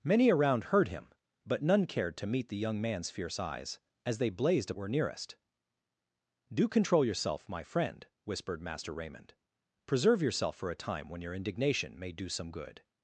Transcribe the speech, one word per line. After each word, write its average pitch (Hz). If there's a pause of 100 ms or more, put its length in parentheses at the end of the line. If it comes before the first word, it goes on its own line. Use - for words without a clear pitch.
Many 226
around 139
heard 196
him, - (340)
but 117
none 185
cared 87
to 104
meet 120
the 104
young 107
man's 107
fierce 85
eyes, 71 (240)
as 120
they 117
blazed 117
were 101
nearest. 123 (1120)
"Do 143
control 180
yourself, 92
my 85
friend," - (160)
whispered 90
Master 82
Raymond. 76 (500)
"Preserve 170
yourself 98
for 90
a -
time 85
when 87
your 87
indignation 95
may 92
do 87
some 85
good." 76 (220)